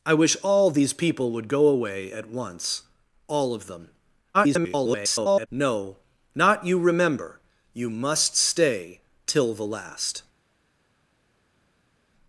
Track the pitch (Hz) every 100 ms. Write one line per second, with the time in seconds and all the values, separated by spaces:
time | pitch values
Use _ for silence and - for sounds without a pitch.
0 | - 156 160 - 196 202 196 147 139 -
1 | 170 - 123 117 110 139 147 135 110 98
2 | 95 107 110 120 107 87 - - _ _
3 | _ _ - 147 131 113 95 85 82 _
4 | _ _ _ 196 202 151 165 143 120 117
5 | 101 - 104 98 113 123 139 110 98 95
6 | _ _ _ 139 185 202 175 180 175 170
7 | 175 120 82 - _ _ _ 120 120 110
8 | 135 156 - - - - 156 107 87 90
9 | _ _ - 151 120 104 107 107 90 -
10 | - - _ _ _ _ _ _ _ _
11 | _ _ _ _ _ _ _ _ _ _
12 | _ _